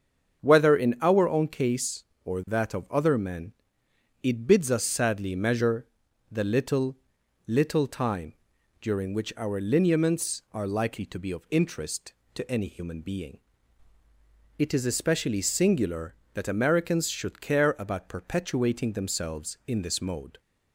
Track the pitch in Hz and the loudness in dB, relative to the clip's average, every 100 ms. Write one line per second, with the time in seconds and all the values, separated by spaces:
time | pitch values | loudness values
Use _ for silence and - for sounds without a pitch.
0 | _ _ _ _ 123 156 151 147 120 120 | _ _ _ _ 8 8 8 6 4 2
1 | 165 196 170 156 156 - 127 123 - - | 4 4 4 2 -2 -2 -2 0 -4 -8
2 | _ _ - 92 92 110 110 127 - 135 | _ _ -8 -6 -2 -2 -2 -6 -4 0
3 | 160 131 92 87 90 _ _ _ _ _ | 2 2 0 -6 -10 _ _ _ _ _
4 | _ _ 131 120 117 208 131 117 - - | _ _ -2 -2 4 4 6 0 0 0
5 | 117 101 98 92 107 120 117 113 - _ | 0 0 -4 0 0 2 2 0 -8 _
6 | _ _ _ 107 104 120 139 139 131 131 | _ _ _ -4 0 0 0 -2 -2 -6
7 | _ _ _ _ - 117 156 160 139 - | _ _ _ _ -2 0 2 0 -2 -2
8 | 120 98 78 _ _ _ _ _ 110 101 | -2 -2 -8 _ _ _ _ _ -2 -2
9 | 95 104 107 - 110 101 98 151 185 160 | -2 -4 -6 -6 -4 -4 2 4 4 4
10 | 160 165 - - _ 110 101 104 117 - | 2 0 -4 -8 _ -6 -2 0 -2 -4
11 | 98 95 95 85 _ 156 175 - 78 - | -8 -6 -6 -8 _ 0 0 -4 -8 -8
12 | - _ _ - 123 120 95 - 87 82 | -12 _ _ -10 -4 -4 -4 -8 -8 -8
13 | 82 98 76 - _ _ _ _ - _ | -6 -6 -8 -14 _ _ _ _ -20 _
14 | _ _ _ _ _ - 147 139 123 - | _ _ _ _ _ -4 0 0 0 -2
15 | - 160 143 101 - - 185 170 92 82 | 0 0 0 -2 -2 2 2 4 0 -2
16 | 80 - _ - 98 101 131 170 170 170 | -8 -14 _ -8 -4 0 2 2 2 -2
17 | 160 - 101 - - 147 147 - 104 92 | -2 -4 -8 -8 -2 2 2 0 -6 -6
18 | - 92 - 175 180 131 120 120 117 101 | -6 -14 -4 -6 -2 0 0 0 -2 -2
19 | 95 - 82 80 80 - - 113 87 - | -4 -4 -6 -8 -10 -12 -6 -4 -4 -4
20 | 90 82 67 - _ _ _ | -4 -6 -10 -20 _ _ _